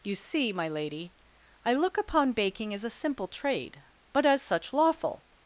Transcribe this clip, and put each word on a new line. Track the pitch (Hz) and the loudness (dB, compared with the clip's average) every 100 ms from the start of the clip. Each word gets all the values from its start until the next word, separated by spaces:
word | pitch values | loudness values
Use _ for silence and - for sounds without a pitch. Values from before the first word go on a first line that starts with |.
You | 202 | -4
see, | 196 - 320 240 | -6 -2 -2 0
my | 185 160 | -2 -2
lady, | 151 151 151 175 _ _ _ - _ | -2 -4 -6 -12 _ _ _ -20 _
I | 233 | 0
look | 262 370 - | 2 2 0
upon | 415 320 269 | 2 2 2
baking | 220 196 196 214 | 2 -2 -2 -6
as | 202 | -6
a | 226 | -6
simple | - 311 269 185 | -4 -4 -2 -6
trade, | - 285 214 123 - - _ _ | -4 -2 -2 -4 -12 -20 _ _
but | 269 | 2
as | 294 277 | 4 2
such | - 170 - | 2 -2 0
lawful. | 277 320 311 143 120 _ _ | 2 2 2 -4 -6 _ _